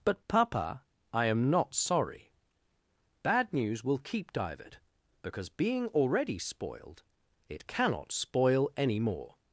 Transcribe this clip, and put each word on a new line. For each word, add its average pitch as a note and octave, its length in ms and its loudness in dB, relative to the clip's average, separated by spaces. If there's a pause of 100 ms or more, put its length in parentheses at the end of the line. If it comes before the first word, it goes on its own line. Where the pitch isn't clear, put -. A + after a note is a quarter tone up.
But, - 240 0
papa, A#2+ 540 0 (320)
I A#2 140 2
am A2+ 220 4
not E3+ 260 2
sorry! - 560 0 (880)
Bad A3+ 320 0
news A2 300 0
will C3+ 160 0
keep; - 340 -6
divert E2 460 -6 (420)
because F#2 280 -6
being A#3+ 400 -2
already C#3 500 0
spoiled, - 640 -10 (440)
it - 220 -12
cannot F#3+ 460 -2
spoil B2+ 640 2
any A#2+ 220 0
more. E2+ 360 -4 (180)